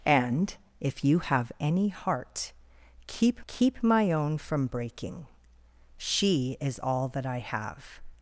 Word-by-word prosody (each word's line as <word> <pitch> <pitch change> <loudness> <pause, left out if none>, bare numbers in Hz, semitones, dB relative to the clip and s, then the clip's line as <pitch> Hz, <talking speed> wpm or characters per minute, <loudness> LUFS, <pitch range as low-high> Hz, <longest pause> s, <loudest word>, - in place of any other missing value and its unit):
And, 145 +6 +4 0.2
if 140 0 -4
you 145 +5 +6
have 130 -7 0
any 175 +8 +2
heart, 185 - -4 0.5
keep 240 +1 +1
keep 250 0 +1
my 225 -5 +5
own 155 -1 0
from 150 -2 -1
breaking. 120 -1 -7 0.7
She 130 - +2
is 135 -5 -3
all 130 +1 0
that 135 +1 -5
I 125 -1 -3
have. 110 - -8
145 Hz, 130 wpm, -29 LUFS, 130-185 Hz, 0.7 s, you